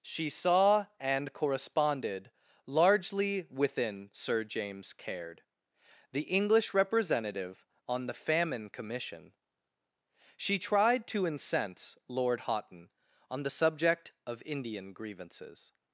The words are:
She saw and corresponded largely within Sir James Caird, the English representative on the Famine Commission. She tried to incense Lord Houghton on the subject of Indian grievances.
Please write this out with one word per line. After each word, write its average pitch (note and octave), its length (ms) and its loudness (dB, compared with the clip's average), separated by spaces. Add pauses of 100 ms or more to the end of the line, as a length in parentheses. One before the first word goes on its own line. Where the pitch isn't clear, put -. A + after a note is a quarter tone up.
She - 280 -4
saw G3 580 4 (120)
and C3+ 320 0
corresponded C3+ 1000 0 (340)
largely G3 840 2
within B2 640 0
Sir A2+ 300 -2
James G2+ 500 -6
Caird, F2 500 -10 (680)
the C#3 100 -2
English G#3 520 2
representative B2 920 0 (220)
on B2+ 200 -2
the A#2+ 60 -4
Famine D#3 560 -2
Commission. G#2+ 640 -10 (1040)
She G3+ 200 -2
tried A3 500 2
to G3 200 0
incense C#3 800 -2
Lord B2 340 0
Houghton F#2+ 480 -6 (400)
on C#3 140 -6
the C3+ 80 -2
subject D#3+ 640 0 (140)
of A#2+ 180 -8
Indian A2 500 -6
grievances. F2 800 -12 (220)